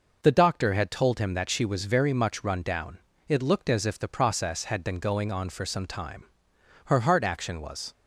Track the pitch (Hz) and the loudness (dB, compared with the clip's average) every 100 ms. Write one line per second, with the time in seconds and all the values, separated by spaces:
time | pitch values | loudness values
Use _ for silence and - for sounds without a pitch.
0 | _ _ 151 135 175 - 113 98 101 - | _ _ 4 8 6 4 0 2 0 2
1 | 131 117 101 90 90 - 113 98 98 123 | 2 2 -2 -2 -2 -2 -2 -2 0 2
2 | 143 127 110 - 107 92 87 85 78 87 | 2 2 0 -2 -4 -2 -2 -4 -6 -14
3 | _ _ - 143 131 202 - 113 107 - | _ _ -2 0 2 0 2 0 0 -4
4 | 107 - 123 - 87 80 - 104 85 90 | -8 0 0 2 -4 -4 -4 -4 -4 -4
5 | 104 101 104 95 92 - 95 - 92 - | -2 -2 -2 -4 -6 -6 -6 -6 -6 -8
6 | 87 95 - _ _ _ _ - - 135 | -10 -12 -20 _ _ _ _ -20 0 2
7 | 117 180 104 85 - 85 73 69 - _ | 4 2 2 -4 -6 -8 -10 -10 -12 _